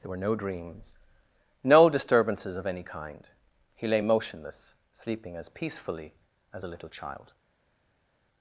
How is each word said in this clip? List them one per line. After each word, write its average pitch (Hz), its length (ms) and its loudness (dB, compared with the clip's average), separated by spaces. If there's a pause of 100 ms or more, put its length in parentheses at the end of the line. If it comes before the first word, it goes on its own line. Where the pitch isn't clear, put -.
There 98 80 -14
were 95 200 -4
no 113 60 2
dreams, 92 600 -10 (640)
no 156 260 10
disturbances 110 680 2
of 95 80 -8
any 90 180 -4
kind. 78 460 -12 (480)
He 113 120 -4
lay 110 120 4
motionless, 104 760 -2 (180)
sleeping 110 440 -8
as 82 120 -10
peacefully 82 680 -8 (400)
as 95 100 -10
a 95 40 -8
little 85 220 -12
child. - 440 -14 (1080)